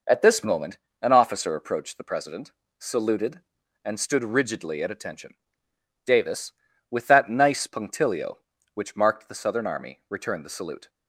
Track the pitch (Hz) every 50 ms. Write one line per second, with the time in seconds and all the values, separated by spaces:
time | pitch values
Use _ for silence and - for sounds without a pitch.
0 | _ - 123 - - 220 - - - 110 90 78 73 80 - _ _ _ _ _
1 | 113 123 131 123 117 - 104 - - 90 80 76 _ - - 78 76 - - -
2 | - - 90 80 - 76 78 101 143 - _ _ _ _ _ _ - - - 120
3 | 110 110 110 101 104 127 156 - _ _ _ _ _ _ _ _ _ 104 107 107
4 | - - 147 135 120 107 110 135 135 113 113 90 - 80 78 73 80 92 87 _
5 | - 92 71 - - - - _ _ _ _ _ _ _ _ _ _ _ _ _
6 | _ - 127 117 101 78 98 - - - _ _ _ _ _ _ _ _ 120 120
7 | - - 143 139 - 107 113 127 143 143 135 - - - - 113 107 101 - -
8 | 156 123 95 76 65 50 50 _ _ _ _ _ _ _ _ 104 101 - - 104
9 | 107 107 107 - _ _ 107 - - 107 98 117 110 95 78 69 65 64 67 _
10 | _ _ 101 95 - 117 101 82 71 76 - - 95 82 73 - - _ _ _
11 | _